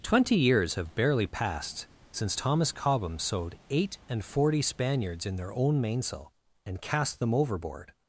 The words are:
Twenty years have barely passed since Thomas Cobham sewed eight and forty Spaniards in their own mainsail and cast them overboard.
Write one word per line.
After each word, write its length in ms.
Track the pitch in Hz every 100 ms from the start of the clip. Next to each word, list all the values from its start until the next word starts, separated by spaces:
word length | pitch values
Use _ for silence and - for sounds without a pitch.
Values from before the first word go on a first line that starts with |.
Twenty 320 | - 233 247
years 400 | 214 123 123 85
have 180 | - 82
barely 320 | - 131 135 98
passed 580 | - 110 78 - - - - -
since 240 | - 104
Thomas 380 | - 131 156 160
Cobham 480 | - 139 135 90 82
sewed 400 | - 98 85 - -
eight 280 | 143 202 - -
and 160 | 113 -
forty 360 | 143 147 151
Spaniards 640 | - - 127 139 95 85 101
in 100 | 95
their 180 | 92
own 260 | 127 135 151
mainsail 520 | 110 120 - 71 71 _ _ _ -
and 160 | 90
cast 380 | - 151 147 -
them 140 | 117
overboard. 580 | 120 147 92 82 69 - _